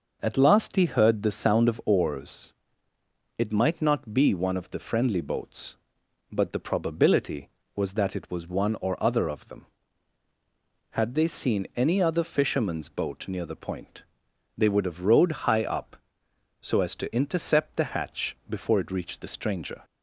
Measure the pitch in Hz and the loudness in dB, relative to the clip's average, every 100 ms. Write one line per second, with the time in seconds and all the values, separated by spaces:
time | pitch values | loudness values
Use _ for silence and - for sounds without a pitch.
0 | _ _ 107 131 139 214 - - 175 - | _ _ -2 4 6 6 2 0 0 4
1 | 110 113 107 - 110 110 117 113 - 98 | 4 4 -2 0 2 4 4 2 0 2
2 | 82 69 69 - - _ _ _ _ _ | 2 -4 -10 -14 -14 _ _ _ _ _
3 | _ _ _ - 107 104 127 - 151 147 | _ _ _ -4 -2 2 2 2 0 0
4 | 110 110 143 92 92 92 - 82 - 117 | 0 2 2 2 0 -2 -6 -10 -2 0
5 | 123 92 73 71 - - - - _ _ | 0 0 -2 -6 -6 -12 -12 -14 _ _
6 | _ _ _ 104 95 95 - 92 82 82 | _ _ _ -2 -2 -2 -2 -2 -2 2
7 | 151 160 - 73 - _ _ - 98 101 | 4 2 0 -10 -10 _ _ -4 -2 0
8 | 98 98 - 90 85 92 101 110 95 - | -2 -4 -6 -8 -4 -2 -2 -2 -4 0
9 | 110 120 82 73 - 58 - _ _ _ | 0 2 -2 -4 -10 -18 -18 _ _ _
10 | _ _ _ _ _ _ _ _ _ - | _ _ _ _ _ _ _ _ _ -2
11 | 113 139 165 - 131 104 98 - 135 196 | 0 0 -2 0 0 -2 -2 -2 0 2
12 | 170 160 165 - 135 135 101 82 78 - | 2 0 -2 -2 0 0 -2 -2 -6 -4
13 | 78 69 - 92 80 80 - 71 57 - | -4 -6 -6 -6 -6 -8 -8 -8 -10 -20
14 | _ _ _ _ _ - 107 101 90 82 | _ _ _ _ _ 0 4 4 0 -2
15 | 92 120 175 147 - 113 110 80 - - | 4 6 4 2 0 0 0 -4 -6 -20
16 | _ _ _ _ _ _ - 107 90 - | _ _ _ _ _ _ -2 0 0 -4
17 | 92 117 143 175 - 151 - - 147 - | -4 -4 -4 -2 2 2 0 -4 -2 -4
18 | 76 - - - - 104 - 107 87 92 | -6 -6 -8 -8 -8 -6 0 0 0 -4
19 | 87 - - - 110 95 73 - - _ | -6 -8 -8 -4 -4 -4 -8 -12 -16 _